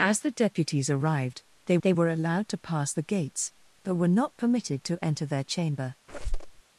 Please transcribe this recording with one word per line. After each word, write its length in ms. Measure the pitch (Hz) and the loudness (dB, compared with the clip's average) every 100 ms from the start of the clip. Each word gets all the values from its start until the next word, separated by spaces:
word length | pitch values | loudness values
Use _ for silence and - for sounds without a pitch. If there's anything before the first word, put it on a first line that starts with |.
As 180 | 190 214 | 2 2
the 100 | 302 | 0
deputies 580 | - 208 - 156 143 135 | 0 0 2 0 0 2
arrived 540 | 139 156 147 127 - _ _ - | 2 2 0 -2 -6 _ _ 2
they 100 | 175 | 4
they 100 | 190 | 4
were 160 | 170 165 | 4 2
allowed 400 | 160 160 175 214 | 2 0 -2 -2
to 100 | 190 | -8
pass 360 | - 160 143 | -2 -2 0
the 100 | - | -4
gates, 500 | 151 202 139 - - _ - _ | -2 -2 -2 -6 -8 _ -20 _
but 140 | 196 180 | -4 2
were 180 | 175 | 4
not 240 | 190 294 - | 4 2 -2
permitted 460 | 240 240 - 135 | 0 0 -2 -6
to 200 | - 170 | -4 -4
enter 220 | 165 147 147 | -2 -2 -2
their 180 | 143 | -4
chamber. 520 | 135 - 165 139 131 - - - - - - - _ | -4 -4 -2 -2 -6 -10 -14 -6 -2 -2 -2 -18 _